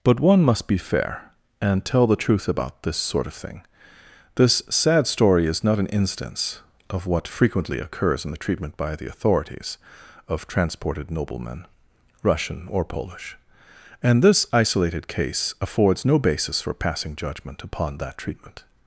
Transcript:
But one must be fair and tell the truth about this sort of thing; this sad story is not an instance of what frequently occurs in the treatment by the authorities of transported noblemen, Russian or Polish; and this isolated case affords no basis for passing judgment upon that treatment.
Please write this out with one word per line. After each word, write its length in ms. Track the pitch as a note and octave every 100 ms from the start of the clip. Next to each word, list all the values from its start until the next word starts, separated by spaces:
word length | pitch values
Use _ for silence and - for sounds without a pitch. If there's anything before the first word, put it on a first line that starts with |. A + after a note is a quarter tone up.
But 160 | - A#2+
one 220 | D#3 G3
must 260 | D3 A2 -
be 120 | F#2+
fair 520 | - E2 - - - _ _ _
and 240 | G#2 F#2+
tell 220 | - C3 A#2+
the 80 |
truth 320 | G#2 - G#2+ -
about 340 | C#2+ C2 _
this 160 | - D2+
sort 300 | - - B1
of 80 |
thing; 260 | - - - _ _ - - - - _
this 300 | - B2 - -
sad 380 | - D#3 E3
story 400 | B2+ - G#2+ F2+
is 180 | D#2+ E2
not 140 | G#2+ G#2+
an 80 | F#2+
instance 760 | G#2 F#2+ - A#1+ - - - _ _ _
of 160 | F#2+
what 220 | F2+ E2+ -
frequently 500 | - A#2+ - D#2+ C2
occurs 480 | - - F#2 C#2
in 60 | D2+
the 100 | D#2
treatment 380 | - F2 D#2+ -
by 180 | D#2 D#2
the 140 | B1+
authorities 680 | - A2+ E2 D2 - - - - - - - -
of 220 | D#2+ -
transported 600 | G2+ E2+ - D#2 C#2+ D2
noblemen, 560 | E2 C#2+ A#1+ A#1 B1 - _ _ _ _ _
Russian 420 | G#2 D#2+ - D#2+ F2+
or 160 | G2+ E2
Polish; 500 | - F#2 F2 - - _ _ - - - -
and 220 | B2+ A#2+
this 220 | F#3 G3+ -
isolated 520 | A#2 A2 G2+ F2 E2+ -
case 480 | - C2+ - - -
affords 460 | F#2+ - G2+ F#2 B2
no 120 | D3+
basis 440 | F#2 D2 - D2
for 160 | - -
passing 400 | E2+ D#2+ D#2 D2
judgment 480 | D2 C#2 C#2 C#2
upon 340 | F#2 - D#2+ C#2+
that 200 | C2+ -
treatment. 460 | - - - - _ _